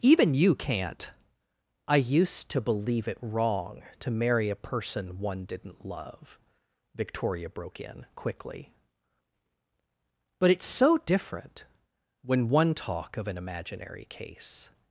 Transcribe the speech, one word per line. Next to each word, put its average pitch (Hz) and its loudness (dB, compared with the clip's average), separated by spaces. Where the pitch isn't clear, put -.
Even 247 8
you 160 6
can't" - -4
"I 147 4
used 143 2
to 139 -2
believe 110 -2
it 104 -6
wrong 110 -2
to - -6
marry 113 2
a 101 -2
person - -6
one 95 -2
didn't 92 -12
love," - -10
Victoria 95 -4
broke 87 -10
in, - -12
quickly. - -8
"But 185 6
it's 180 2
so 320 6
different - -4
when 127 2
one 160 4
talk - -6
of 104 -4
an 95 -4
imaginary 90 -10
case. - -12